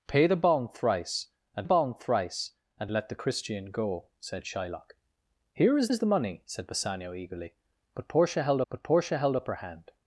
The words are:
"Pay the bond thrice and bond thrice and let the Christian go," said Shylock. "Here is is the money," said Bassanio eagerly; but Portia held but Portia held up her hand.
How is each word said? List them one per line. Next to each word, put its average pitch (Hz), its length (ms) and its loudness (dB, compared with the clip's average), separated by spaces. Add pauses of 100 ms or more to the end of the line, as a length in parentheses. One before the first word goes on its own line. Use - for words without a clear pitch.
"Pay 143 180 6
the 175 100 4
bond 160 380 2
thrice - 540 0 (280)
and 98 120 -4
bond 139 360 2
thrice - 520 -2 (280)
and 107 120 -6
let 107 180 0
the - 80 -8
Christian 101 540 -4
go," 98 400 -4 (100)
said - 240 -10
Shylock. 87 540 -8 (560)
"Here 254 240 4
is 247 100 2
is 240 100 0
the 226 80 0
money," 143 400 0
said - 220 -10
Bassanio 92 480 -6
eagerly; 90 400 -10 (400)
but - 120 -10
Portia 165 360 2
held 139 260 2
but - 120 -10
Portia 165 360 2
held 139 180 2
up - 120 -2
her 104 80 -4
hand. 85 360 -14 (140)